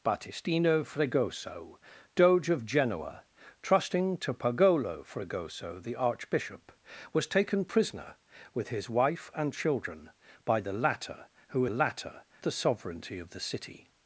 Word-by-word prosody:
Battistino 165 -2 +1
Fregoso, 145 -3 -2 0.4
doge 180 -2 +7
of 165 -9 +1
Genoa, 115 - 0 0.4
trusting 185 -1 +3
to 135 - -3
Pagolo 130 +6 +3
Fregoso, 90 - -8
the 120 +4 -7
archbishop, 120 -1 -2 0.4
was 160 - +2
taken 200 0 +2
prisoner, 220 +3 0 0.4
with - - -3
his 100 - -5
wife 130 +7 +2
and 150 -3 -1
children, 90 - -2 0.3
by 110 -1 +3
the 100 -2 -6
latter, - - -2 0.2
who 130 -1 +1
latter - - -2 0.2
the - - -1
sovereignty 85 +3 -2
of 85 -1 -13
the - - -12
city. - - -7
145 Hz, 125 wpm, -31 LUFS, 115-175 Hz, 0.4 s, doge